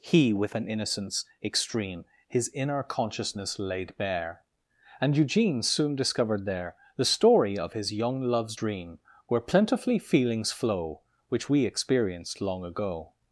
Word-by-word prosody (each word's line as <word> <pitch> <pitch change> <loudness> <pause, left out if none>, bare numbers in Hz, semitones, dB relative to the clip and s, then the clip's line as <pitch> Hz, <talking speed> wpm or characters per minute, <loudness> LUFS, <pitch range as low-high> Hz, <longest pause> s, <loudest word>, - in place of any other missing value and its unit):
He 150 -11 +5
with 105 +1 -2
an 115 - -3
innocence 105 -2 -2 0.2
extreme 95 -7 -1 0.2
His 120 -1 0
inner 140 0 -2
consciousness 110 -5 -4
laid 95 -2 -5
bare. 85 -4 -4 0.6
And 140 +3 +2
Eugene 155 - +3
soon 145 +4 +2
discovered 115 -6 0
there 95 -3 -5 0.2
The - - +1
story 215 - +6
of - - -6
his 105 -2 -3
young 120 +5 -2
love's 115 -3 -1
dream. 95 -7 -6 0.3
Where 120 -1 +1
plentifully 220 - +3
feelings 115 - +2
flow 90 - -3 0.3
Which 120 +2 -2
we 140 -2 +4
experienced 100 -12 -1
long 95 -2 -3
ago. 85 -3 -6
110 Hz, 140 wpm, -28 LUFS, 100-130 Hz, 0.6 s, story